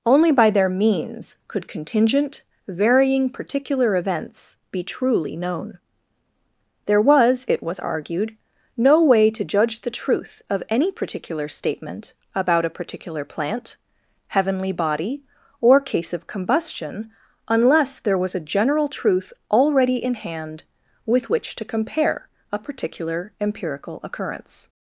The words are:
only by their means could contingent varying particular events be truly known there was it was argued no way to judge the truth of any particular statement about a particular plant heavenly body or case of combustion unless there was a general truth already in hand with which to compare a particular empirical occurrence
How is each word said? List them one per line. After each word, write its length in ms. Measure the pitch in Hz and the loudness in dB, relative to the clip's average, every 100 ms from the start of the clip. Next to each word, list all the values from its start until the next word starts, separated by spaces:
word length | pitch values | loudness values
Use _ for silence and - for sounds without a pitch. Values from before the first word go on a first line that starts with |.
only 260 | - 285 330 | 6 6 6
by 180 | 262 220 | 6 4
their 200 | 196 190 | 4 2
means 680 | 185 220 220 110 - - - _ | 2 2 2 -2 -8 -12 -12 _
could 200 | 185 - | -8 -6
contingent 760 | 170 156 214 220 269 285 - _ _ - | -10 -4 2 4 2 0 -6 _ _ -12
varying 640 | 175 214 254 269 269 262 | 0 2 4 4 2 0
particular 680 | - - 277 277 269 240 | -4 -4 -6 -2 0 2
events 640 | 185 185 170 - - - - _ | 2 0 -4 -4 -6 -8 -8 _
be 120 | 185 | -8
truly 520 | 175 - 254 214 156 | -6 -4 0 0 0
known 420 | 165 175 175 - 175 _ _ _ _ _ _ _ _ _ _ - | -4 -4 -4 -8 -14 _ _ _ _ _ _ _ _ _ _ 0
there 140 | 208 | 2
was 440 | 226 294 240 254 - | 6 6 4 2 -2
it 140 | - | -2
was 180 | 165 185 | -2 -6
argued 560 | - 160 147 165 220 220 _ _ _ | -6 -6 -4 -4 -4 -8 _ _ _
no 280 | - 247 320 | 0 4 6
way 260 | 311 226 220 | 6 6 4
to 160 | 220 | 2
judge 360 | 165 202 233 - | -2 2 0 -2
the 100 | 240 | -8
truth 500 | - - 226 - - _ | -6 -2 -2 -2 -20 _
of 140 | 196 - | -6 -2
any 220 | 233 370 | 0 0
particular 560 | - 180 - - 156 151 | -2 -6 -6 -8 -6 -4
statement 680 | - 165 - 147 185 208 _ _ | -2 -2 -4 -8 -10 -12 _ _
about 320 | 196 180 170 | -4 2 2
a 40 | 165 | 0
particular 540 | - 170 - - 160 | -6 -10 -8 -8 -6
plant 540 | 139 - 147 233 - - _ _ _ _ _ | -6 -6 -4 -4 -8 -14 _ _ _ _ _
heavenly 420 | 196 190 190 190 | 0 0 -2 -4
body 500 | 175 160 151 190 285 _ _ _ _ | -2 -2 -2 -4 -6 _ _ _ _
or 200 | 233 269 | 6 6
case 340 | 269 170 - | 4 -2 -2
of 120 | 165 | -6
combustion 840 | - 202 185 285 330 - 151 202 220 _ _ _ - | -6 -6 0 0 0 -8 -8 -8 -12 _ _ _ -2
unless 520 | 226 240 311 269 - | 2 4 4 2 -2
there 180 | 214 190 | 0 0
was 160 | 185 | 0
a 60 | 180 | -4
general 480 | 156 196 240 302 294 | -2 0 2 0 -2
truth 460 | - 220 185 - - _ | 0 0 0 -2 -20 _
already 460 | 226 294 285 254 254 | 2 4 4 2 0
in 180 | 254 | -2
hand 480 | 240 170 160 156 156 - _ _ _ | -4 -6 -8 -8 -10 -16 _ _ _
with 240 | - 247 240 | 0 0 2
which 260 | 180 - | -2 -2
to 100 | - | -10
compare 640 | 220 220 220 - 294 - - _ _ | -4 -4 -2 0 0 -2 -10 _ _
a 60 | 208 | -8
particular 760 | 254 277 - - 165 165 202 _ | -8 -8 -8 -6 -6 -6 -8 _
empirical 600 | 208 202 170 139 - 160 | -4 -4 -6 -6 -10 -12
occurrence 680 | - - 180 - - - - _ | -10 -8 -6 -8 -10 -10 -10 _